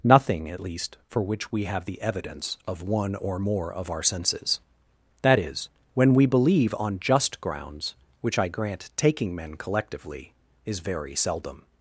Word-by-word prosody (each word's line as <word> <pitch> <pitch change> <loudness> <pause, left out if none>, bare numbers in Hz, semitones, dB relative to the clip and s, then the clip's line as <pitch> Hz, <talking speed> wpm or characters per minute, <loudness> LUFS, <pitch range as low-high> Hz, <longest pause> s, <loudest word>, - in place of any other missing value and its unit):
"Nothing, 120 - +6
at 90 +1 -9
least, 90 -3 -6
for - - -1
which 105 +2 -4
we 105 -2 -1
have 95 -3 -4
the 95 -2 -9
evidence 105 -4 -4
of 90 -2 -6
one 100 0 -1
or 95 -2 -4
more 100 -4 -2
of 95 -1 -8
our 80 -1 -5
senses; 90 -2 +3 0.6
that - - +7
is, - - -3 0.2
when 130 0 +7
we 135 +1 +9
believe 130 - +4
on 105 -3 -2
just 135 +7 +3
grounds, 75 +1 -6 0.3
which 115 - 0
I 95 - +2
grant, 100 -1 -6
taking 150 -12 +2
men 80 -2 -10
collectively, 105 +6 -6 0.3
is 105 -3 -4
very 85 - -6
seldom." - - -2
100 Hz, 170 wpm, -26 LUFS, 90-110 Hz, 0.6 s, we